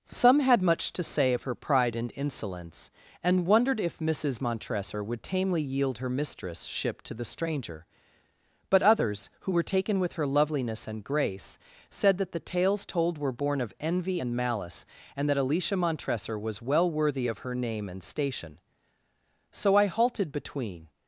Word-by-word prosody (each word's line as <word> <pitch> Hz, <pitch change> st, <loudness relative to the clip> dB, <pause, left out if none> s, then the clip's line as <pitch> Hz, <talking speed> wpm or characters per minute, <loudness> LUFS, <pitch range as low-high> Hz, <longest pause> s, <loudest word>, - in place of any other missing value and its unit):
Some 250 Hz, +3 st, +6 dB
had 255 Hz, -6 st, +5 dB
much 170 Hz, -2 st, +2 dB
to 180 Hz, -, -2 dB
say 135 Hz, -5 st, +2 dB
of 125 Hz, -, -2 dB
her 125 Hz, -2 st, -3 dB
pride 125 Hz, -4 st, +2 dB
and 115 Hz, +1 st, -3 dB
insolence, 95 Hz, -, -6 dB, 0.3 s
and 180 Hz, 0 st, +3 dB
wondered 230 Hz, +5 st, +5 dB
if 170 Hz, -4 st, -3 dB
Missus 150 Hz, -5 st, -1 dB
Montressor 105 Hz, -4 st, -3 dB
would 115 Hz, +2 st, -5 dB
tamely 185 Hz, -3 st, 0 dB
yield 135 Hz, -3 st, -1 dB
her 130 Hz, 0 st, -3 dB
mistress 125 Hz, -, -4 dB
ship -, -, -3 dB
to -, -, -8 dB
the 120 Hz, +1 st, -6 dB
stranger. 125 Hz, -, -5 dB, 0.8 s
But 190 Hz, -1 st, +6 dB
others, 115 Hz, -, +4 dB
who 190 Hz, -, -2 dB
were 170 Hz, -1 st, +3 dB
taken 195 Hz, +2 st, +1 dB
with 180 Hz, -2 st, -1 dB
her 155 Hz, -, -1 dB
loveliness 140 Hz, -5 st, 0 dB
and 110 Hz, -1 st, -7 dB
grace, 135 Hz, -8 st, -2 dB, 0.3 s
said 195 Hz, -2 st, +3 dB
that 190 Hz, -2 st, -2 dB
the 170 Hz, -, -3 dB
tales 190 Hz, +4 st, 0 dB
told 170 Hz, -1 st, 0 dB
were 140 Hz, -3 st, -2 dB
born 145 Hz, +3 st, -1 dB
of 120 Hz, -6 st, -3 dB
envy 175 Hz, +2 st, -1 dB
and 120 Hz, -5 st, -2 dB
malice, 115 Hz, -9 st, -3 dB, 0.3 s
and 145 Hz, +1 st, 0 dB
that 145 Hz, -1 st, +3 dB
Alicia 155 Hz, +9 st, +1 dB
Montressor 155 Hz, -, -1 dB
was 110 Hz, 0 st, -5 dB
well 155 Hz, +8 st, +3 dB
worthy 150 Hz, -5 st, 0 dB
of 115 Hz, -4 st, -3 dB
her 125 Hz, -1 st, -6 dB
name 110 Hz, -5 st, -3 dB
and 90 Hz, 0 st, -10 dB
station. 125 Hz, -, -4 dB, 0.9 s
So 200 Hz, -1 st, +2 dB
I 205 Hz, 0 st, +7 dB
halted 215 Hz, -, +1 dB
between 110 Hz, -, -6 dB
145 Hz, 175 wpm, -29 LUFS, 115-180 Hz, 0.9 s, I